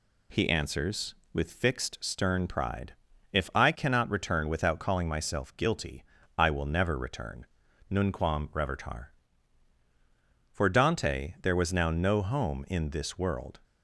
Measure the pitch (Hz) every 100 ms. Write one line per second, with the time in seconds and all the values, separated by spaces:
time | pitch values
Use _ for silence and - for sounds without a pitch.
0 | _ _ _ - 92 80 73 73 82 107
1 | - - _ 85 82 - 123 131 - -
2 | - - 95 92 90 - 62 58 64 -
3 | _ - _ 98 - 104 131 160 143 123
4 | 117 98 - 82 78 80 90 78 - 92
5 | 85 78 - 76 69 - 113 - - 64
6 | - _ - - 80 71 71 80 87 67
7 | 64 - 58 60 - _ _ _ - 98
8 | 101 92 85 76 76 78 69 67 - 57
9 | - _ _ _ _ _ _ _ _ _
10 | _ _ _ _ _ - 101 123 143 165
11 | 73 67 73 - 92 90 85 90 82 82
12 | 92 104 98 143 101 67 69 90 76 73
13 | 69 - 92 64 67 - _ _